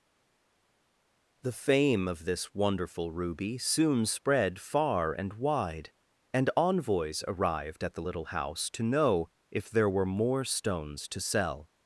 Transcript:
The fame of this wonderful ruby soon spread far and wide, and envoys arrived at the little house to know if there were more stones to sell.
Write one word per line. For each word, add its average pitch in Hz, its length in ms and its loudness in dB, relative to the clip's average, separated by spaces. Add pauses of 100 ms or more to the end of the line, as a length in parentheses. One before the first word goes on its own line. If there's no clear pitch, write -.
(1400)
The 127 120 -4
fame 135 560 4
of 82 160 -6
this 87 280 -2
wonderful 90 600 0
ruby 90 440 -4
soon 139 480 2
spread 104 540 2
far 104 540 0
and 98 220 -6
wide, 107 580 -4 (400)
and 131 240 4
envoys 123 720 2
arrived 82 520 -2
at 87 120 -4
the 87 100 -8
little 82 320 -6
house 76 380 -4
to - 100 -8
know 117 460 2 (240)
if - 180 -6
there 107 200 4
were 95 180 2
more 120 380 0
stones 76 640 -4
to 98 120 -8
sell. 78 480 -2 (160)